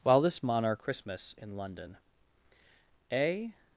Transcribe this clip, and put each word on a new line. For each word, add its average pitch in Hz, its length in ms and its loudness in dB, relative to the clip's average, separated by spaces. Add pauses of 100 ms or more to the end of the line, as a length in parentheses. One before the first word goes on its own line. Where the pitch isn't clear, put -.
While 131 180 8
this 170 200 0
monarch 113 380 0
Christmas - 640 -8
in 104 160 -12
London, 95 420 -10 (1120)
A. 175 400 -2 (240)